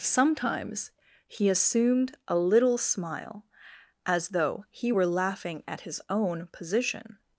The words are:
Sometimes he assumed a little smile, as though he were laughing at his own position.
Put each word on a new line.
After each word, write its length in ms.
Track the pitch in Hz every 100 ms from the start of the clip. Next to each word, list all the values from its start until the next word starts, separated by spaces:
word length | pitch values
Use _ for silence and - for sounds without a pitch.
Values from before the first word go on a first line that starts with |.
Sometimes 880 | - - 285 311 247 - 101 208 - _ _ _ _
he 200 | - 202
assumed 680 | 185 - 233 240 254 254 - -
a 80 |
little 420 | 175 175 220 254 240
smile, 680 | - - 170 147 - 208 _ _ - - - _
as 240 | - 175 -
though 360 | 180 147 - -
he 220 | - 240
were 160 | 208 180
laughing 560 | 175 190 190 175 160 -
at 140 | -
his 200 | 180 151 -
own 380 | 208 202 165 170
position. 680 | - 165 214 247 - - - _